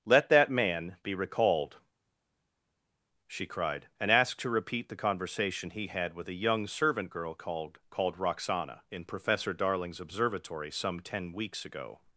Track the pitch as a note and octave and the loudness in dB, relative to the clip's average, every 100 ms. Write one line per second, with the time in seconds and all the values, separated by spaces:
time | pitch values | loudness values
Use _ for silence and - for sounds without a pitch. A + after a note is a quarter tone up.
0 | G#2+ C3 - D3 D3 B2+ G2+ E2+ E2+ F#2 | 8 6 10 8 8 4 2 0 -4 -8
1 | G2+ F#2+ F#2+ - A2 D#2+ C#2+ - _ _ | -6 -4 -2 4 4 4 -2 -10 _ _
2 | _ _ _ _ _ _ _ _ _ _ | _ _ _ _ _ _ _ _ _ _
3 | _ _ _ - F#2+ - D#2+ D2 - _ | _ _ _ -10 -8 -4 -2 -4 -10 _
4 | G2+ A2+ B2 - B2+ A2+ - A#2 A2+ G2+ | 4 4 4 -2 -2 -2 -2 -8 -6 -2
5 | G#2+ F#2 F2+ - G2 - F2 G#2+ G2+ F#2+ | -2 -2 -4 -2 -2 -2 -8 -8 -6 -4
6 | F2 E2 E2+ F2+ A2 A2 G#2 - D#3 A2+ | -4 -6 -10 -2 0 0 -2 0 0 0
7 | F#2 F2 E2+ D#2+ - E2 D#2 - _ - | -6 -6 -8 -8 -8 -6 -8 -12 _ -2
8 | F#2 E2+ F#2 E2+ - F2+ D2 A#1 _ F#2 | -2 0 -2 -2 -2 -2 -2 -10 _ -12
9 | E2 G2 - G#2+ - E2+ F#2+ F#2+ F2 E2+ | -8 -6 0 0 0 0 0 0 -2 -8
10 | E2 F#2+ A#2 G2 - D#2+ D2+ - G2 F2 | -10 -2 -2 -2 -8 -8 -8 -4 -4 -4
11 | - G#2 F2 F2+ A2 - - D2 A#1 A1 | -6 -8 -6 -8 -8 -8 -10 -10 -12 -14
12 | _ | _